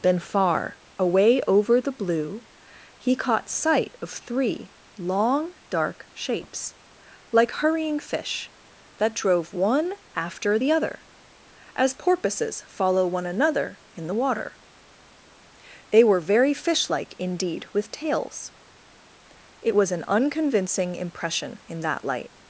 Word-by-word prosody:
Then 180 Hz, -1 st, +4 dB
far, 180 Hz, -1 st, 0 dB, 0.2 s
away 195 Hz, +7 st, +5 dB
over 210 Hz, +5 st, +5 dB
the 280 Hz, -, -3 dB
blue 195 Hz, -, -4 dB, 0.5 s
he 255 Hz, 0 st, +1 dB
caught 235 Hz, -4 st, 0 dB
sight 320 Hz, +9 st, +1 dB
of -, -, -8 dB
three 250 Hz, -1 st, -3 dB, 0.2 s
long, 225 Hz, -, 0 dB, 0.2 s
dark -, -, -2 dB
shapes -, -, -5 dB, 0.6 s
like 230 Hz, +1 st, +5 dB
hurrying 310 Hz, -1 st, 0 dB
fish 290 Hz, -, -5 dB, 0.4 s
that 220 Hz, +1 st, +1 dB
drove 175 Hz, -3 st, +1 dB
one 265 Hz, -, +1 dB, 0.2 s
after 180 Hz, +6 st, 0 dB
the 260 Hz, +6 st, +1 dB
other, 320 Hz, 0 st, 0 dB, 0.7 s
as 260 Hz, 0 st, +3 dB
porpoises 365 Hz, -, 0 dB
follow 185 Hz, -1 st, +2 dB
one 180 Hz, 0 st, -3 dB
another 275 Hz, -, 0 dB
in 165 Hz, -2 st, -10 dB
the 185 Hz, -, -3 dB
water. 240 Hz, 0 st, -1 dB, 1.3 s
They 225 Hz, +2 st, +10 dB
were 200 Hz, -6 st, +5 dB
very 235 Hz, -, +4 dB
fish 315 Hz, +1 st, +1 dB
like -, -, -3 dB
indeed 180 Hz, -1 st, -4 dB
with 205 Hz, +1 st, -1 dB
tails. 300 Hz, -1 st, -4 dB, 1.1 s
It 225 Hz, -2 st, 0 dB
was 200 Hz, -2 st, +4 dB
an 170 Hz, -2 st, -3 dB
unconvincing 210 Hz, -, +1 dB
impression 170 Hz, -2 st, -4 dB
in 165 Hz, -1 st, -9 dB
that 155 Hz, -1 st, -3 dB
light. -, -, -5 dB
215 Hz, 125 wpm, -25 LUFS, 180-270 Hz, 1.3 s, They